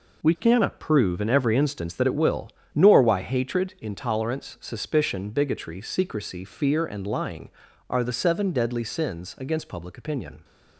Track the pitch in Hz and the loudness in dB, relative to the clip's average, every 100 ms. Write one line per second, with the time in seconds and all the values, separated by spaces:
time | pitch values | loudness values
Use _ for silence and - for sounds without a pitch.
0 | _ _ 156 170 226 240 151 - - 151 | _ _ 2 4 4 4 2 -4 2 4
1 | 98 90 107 135 123 117 143 - 85 - | 4 2 2 2 4 2 2 -2 -8 0
2 | 127 139 156 78 - _ _ - 196 175 | 0 2 0 0 -8 _ _ 4 8 8
3 | 120 95 90 127 131 180 190 - 113 101 | 6 2 0 -2 -2 -2 -4 -6 -8 -6
4 | 123 110 110 135 - - - 117 - 156 | -2 -2 -2 -4 -10 -18 -10 -10 -2 0
5 | 147 95 101 123 143 110 - 87 - - | 0 -4 -4 -2 -2 -4 -6 -12 -6 -4
6 | 185 110 - 90 98 - 139 156 165 101 | -2 -4 -8 -10 -12 -2 0 0 -2 -6
7 | 98 127 143 82 80 _ - _ _ 127 | -4 -4 -4 -8 -14 _ -20 _ _ -2
8 | 120 120 175 170 202 135 120 120 113 - | -2 0 0 0 0 0 0 -2 -6 -4
9 | 147 85 92 - 135 160 - 85 87 - | -4 -4 -10 -10 -6 -4 -4 -10 -10 -10
10 | 151 147 87 82 _ _ _ | -6 -6 -6 -14 _ _ _